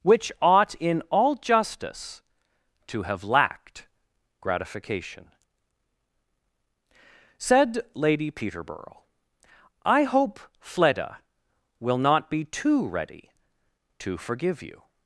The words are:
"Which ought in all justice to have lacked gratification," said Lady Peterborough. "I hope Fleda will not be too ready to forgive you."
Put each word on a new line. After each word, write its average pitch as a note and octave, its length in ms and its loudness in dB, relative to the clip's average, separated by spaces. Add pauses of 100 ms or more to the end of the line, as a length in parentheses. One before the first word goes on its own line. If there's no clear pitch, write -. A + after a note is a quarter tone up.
"Which G#3+ 280 4 (100)
ought F#3 340 6
in E3 360 -2
all B3 240 2
justice - 880 -4 (640)
to G#2+ 160 -6
have F#2 200 -6
lacked - 640 0 (560)
gratification," F#2 880 -6 (2000)
said B3 560 2
Lady D3+ 380 0
Peterborough. E2+ 720 -10 (800)
"I C#4 220 4
hope B3+ 340 0 (200)
Fleda C3 600 0 (600)
will B2 200 0
not D3 320 2
be D#3 120 -4
too C#4 440 -2
ready E2 420 -8 (720)
to F#2 180 -6
forgive C3+ 460 -6
you." - 220 -20 (200)